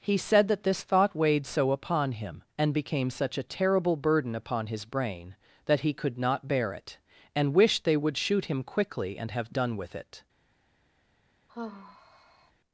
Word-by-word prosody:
He 200 -1 +2
said 205 +2 +5
that 210 -1 0
this 190 -1 +1
thought 195 +1 +3
weighed 150 -2 +2
so 135 -1 +1
upon 140 0 -1
him 105 -5 -10
and 150 0 +2
became 145 -3 -1
such 135 +1 -4
a 135 - -2
terrible 190 -1 +1
burden 155 -5 +1
upon 115 0 -4
his 110 -1 -6
brain 105 -7 -6 0.3
that 150 -1 +3
he 155 -1 0
could 135 -2 -4
not 125 +2 -1
bear 130 -5 0
it, - - -14 0.4
and 145 -1 +1
wished 210 +6 +6
they 160 -2 +3
would 150 -2 -1
shoot 200 +4 +1
him 135 -6 -3
quickly 185 - -4
and 115 -2 -7
have 115 -2 -5
done 125 -4 -1
with 100 - -9
it." - - -15
145 Hz, 170 wpm, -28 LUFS, 125-170 Hz, 0.4 s, wished